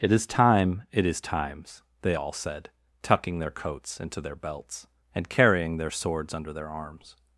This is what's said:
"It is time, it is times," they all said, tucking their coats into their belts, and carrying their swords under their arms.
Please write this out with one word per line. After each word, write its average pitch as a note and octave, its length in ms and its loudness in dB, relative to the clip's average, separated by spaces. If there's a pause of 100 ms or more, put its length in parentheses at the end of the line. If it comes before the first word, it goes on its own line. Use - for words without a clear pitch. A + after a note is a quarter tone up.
"It G2 100 2
is A2 140 4
time, G2+ 640 4
it G2+ 140 2
is E2 160 0
times," D2 640 -8 (180)
they F2+ 140 2
all D2 180 -4
said, D2 380 -8 (340)
tucking F2+ 360 2
their D#2 120 -4
coats - 480 -10
into E2 220 -8
their D2 160 -10
belts, - 500 -12 (260)
and E2+ 160 -6
carrying F2 480 4
their D#2+ 140 -4
swords D#2+ 420 -4
under D#2 200 -8
their D2+ 160 -10
arms. D#2 480 -14 (200)